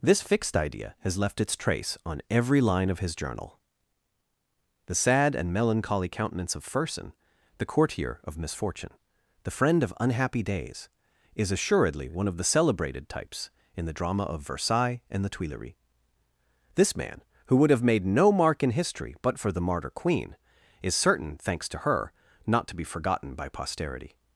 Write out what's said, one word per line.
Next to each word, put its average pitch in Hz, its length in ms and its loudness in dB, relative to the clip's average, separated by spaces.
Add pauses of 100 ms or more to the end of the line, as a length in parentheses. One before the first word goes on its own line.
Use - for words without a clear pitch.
This 175 200 4
fixed - 340 0
idea 57 440 -4
has 92 180 -2
left 101 200 0
its 107 160 0
trace - 400 -2 (120)
on - 240 -6
every 120 280 4
line 92 300 4
of 90 100 -2
his 87 160 -4
journal. - 440 -8 (1300)
The 90 80 -6
sad 139 400 4
and 87 180 -2
melancholy 104 560 2
countenance 90 460 -4
of - 100 -12
Fersen, 127 480 -6 (460)
the - 80 -2
courtier 80 560 0
of 73 140 -10
misfortune, - 560 -6 (500)
the - 80 -6
friend 160 320 4
of 98 160 -2
unhappy 123 420 0
days, 92 480 -6 (460)
is 98 160 0
assuredly 85 580 2
one 90 180 -2
of 90 100 -2
the 87 60 -4
celebrated 82 680 0
types - 420 -12 (240)
in 85 100 -4
the 80 80 -6
drama 92 300 -2
of 78 240 -6
Versailles 120 540 -2 (100)
and 98 120 -2
the 98 60 -2
Tuileries. 69 460 -8 (1000)
This - 220 4
man, - 260 -8 (240)
who 131 120 6
would 147 120 8
have 123 140 6
made 113 220 4
no 135 260 6
mark 165 320 4
in 131 80 2
history 117 500 -4
but - 160 0
for 104 140 -2
the 87 100 -2
martyr 87 300 -2
Queen, 123 440 -2 (460)
is 92 140 -2
certain, 76 420 0
thanks - 320 -4
to 80 100 -8
her, 92 320 -2 (360)
not 117 220 2
to - 60 -12
be 82 80 -6
forgotten 80 520 -4
by 71 140 -8
posterity. - 680 -8 (200)